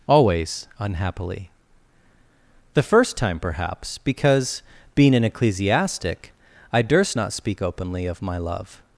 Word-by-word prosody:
"Always 85 Hz, -, +4 dB
unhappily. 95 Hz, -1 st, -6 dB, 1.2 s
The 150 Hz, -, +4 dB
first 235 Hz, -, +4 dB
time, 105 Hz, -, -2 dB
perhaps, -, -, -6 dB
because, 135 Hz, -1 st, +1 dB, 0.3 s
being 140 Hz, -2 st, +8 dB
an 120 Hz, -2 st, +4 dB
ecclesiastic, 110 Hz, -, 0 dB, 0.4 s
I 115 Hz, -, +5 dB
durst 155 Hz, -, +3 dB
not 110 Hz, -6 st, -2 dB
speak 105 Hz, -4 st, -5 dB
openly 90 Hz, 0 st, -5 dB
of 90 Hz, -1 st, -7 dB
my 90 Hz, -3 st, -5 dB
love. 85 Hz, 0 st, -8 dB
105 Hz, 120 wpm, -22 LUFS, 90-140 Hz, 1.2 s, being